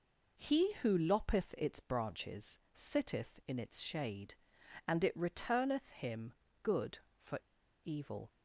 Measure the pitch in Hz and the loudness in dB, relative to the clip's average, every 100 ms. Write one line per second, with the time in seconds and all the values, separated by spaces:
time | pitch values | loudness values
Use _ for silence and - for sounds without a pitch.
0 | _ _ _ _ - 302 381 415 226 185 | _ _ _ _ 2 4 4 2 2 4
1 | 160 208 - 202 - - 147 - _ 123 | 4 2 4 0 0 -4 -4 -4 _ -2
2 | 110 - 104 104 - - _ - - 294 | -2 -6 -8 -8 -10 -14 _ -6 0 0
3 | - 110 110 - - 127 110 - - 160 | 0 -4 -4 -12 -6 -6 2 2 2 -2
4 | 127 101 101 - _ _ - - - 165 | -4 -6 -12 -16 _ _ -18 -8 0 2
5 | 185 - 175 - - 240 262 269 - - | 2 2 -2 -2 2 2 2 -2 -6 -8
6 | 123 113 113 - _ _ - 170 107 - | -6 -6 -10 -14 _ _ 0 2 0 -8
7 | _ _ - - _ _ _ _ - 151 | _ _ -8 -8 _ _ _ _ -6 -6
8 | 135 104 110 _ | -4 -8 -8 _